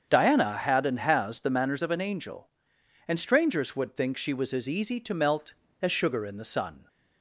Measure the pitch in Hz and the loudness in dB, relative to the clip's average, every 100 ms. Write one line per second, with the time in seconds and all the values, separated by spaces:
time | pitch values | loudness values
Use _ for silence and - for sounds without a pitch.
0 | _ 135 180 294 107 104 143 135 139 123 | _ 4 6 4 2 -2 0 0 0 -2
1 | 147 147 104 117 135 127 135 139 165 170 | 0 0 0 -4 -2 0 0 -2 -2 -2
2 | 196 196 - - - _ _ _ _ _ | -4 -6 -8 -12 -16 _ _ _ _ _
3 | - 170 - 277 330 180 127 135 131 - | -2 0 4 4 4 0 -2 -2 -4 -2
4 | 127 127 - 131 131 131 120 175 214 240 | -2 -2 -4 -2 -2 -2 -2 -2 -2 -4
5 | - 180 147 151 - - _ _ 180 - | -4 0 0 0 -6 -20 _ _ 0 2
6 | 165 123 104 101 113 135 92 69 - _ | 2 0 -4 -6 -2 -2 -2 -10 -20 _
7 | _ _ | _ _